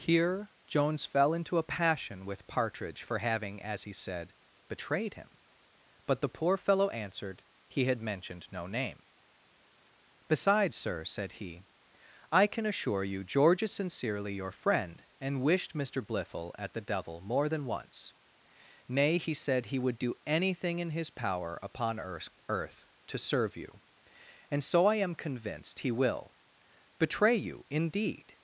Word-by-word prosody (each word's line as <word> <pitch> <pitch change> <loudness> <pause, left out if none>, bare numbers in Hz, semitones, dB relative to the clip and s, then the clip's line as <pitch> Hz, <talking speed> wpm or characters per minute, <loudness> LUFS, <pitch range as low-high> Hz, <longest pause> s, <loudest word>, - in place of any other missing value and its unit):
Here 175 +5 +3 0.2
Jones 150 0 +1
fell 140 +2 +5
into 170 +1 0
a 160 - -3
passion 160 - +1
with 100 0 -8
Partridge, - - -3
for - - -2
having, 110 -4 -1
as 105 -1 -2
he 100 - -10
said, 90 -2 -4 0.3
betrayed - - -3
him; - - -17 0.7
but - - +2
the - - -1
poor 180 +4 +3
fellow 195 +1 +4
answered, 100 - -6 0.3
he 130 - +2
had 125 -3 +1
mentioned 95 -5 -6
no 90 -3 -7
name: 115 +5 -3 1.2
"Besides, 195 +5 +5
sir," 80 -2 -1
said 100 +2 0
he, 90 -3 -11 0.7
"I 190 +4 +8
can 220 +1 -3
assure 105 - 0
you 95 0 -4
George 155 - +6
is 220 - 0
sincerely 105 - -2
your 95 -1 -5
friend, 85 -2 0 0.2
and 135 -1 -2
wished 170 +3 +3
Mister 135 -2 -2
Blifil 85 -4 -5
at 100 -1 -6
the 115 -3 -7
devil 85 -5 -3
more 125 - +1
than 155 -3 -2
once; 120 - -2 0.7
nay, 140 +6 +4
he 160 -2 -2
said 130 -4 +2
he 135 -1 -2
would 125 -2 0
do 120 0 -1
anything 175 +2 +1
in 170 -2 -3
his 165 0 -2
power 90 -6 -3
upon 115 +2 -3
earth 90 -3 -7 0.2
earth - - -4 0.2
to - - -4
serve - - +1
you; - - -12 0.7
and 145 -1 0
so 175 +5 +6
I 215 +1 +7
am 195 -5 +1
convinced 125 -10 -4
he 130 - 0
will. 125 +1 0 0.6
Betray 210 +9 +5
you, 205 - -5
indeed! 165 +8 -2
135 Hz, 155 wpm, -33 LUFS, 100-165 Hz, 1.2 s, I